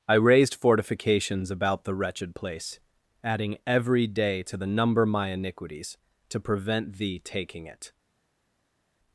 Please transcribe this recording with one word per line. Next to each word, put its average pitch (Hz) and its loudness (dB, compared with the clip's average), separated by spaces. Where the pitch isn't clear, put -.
I 110 6
raised 123 6
fortifications 104 0
about 98 -2
the 101 -4
wretched 92 -6
place, - -12
adding 107 -4
every 123 2
day 101 0
to - -10
the 95 -4
number 113 2
my 104 0
iniquities 90 -8
to 110 -4
prevent 104 -4
Thee 95 -4
taking 87 -8
it. - -18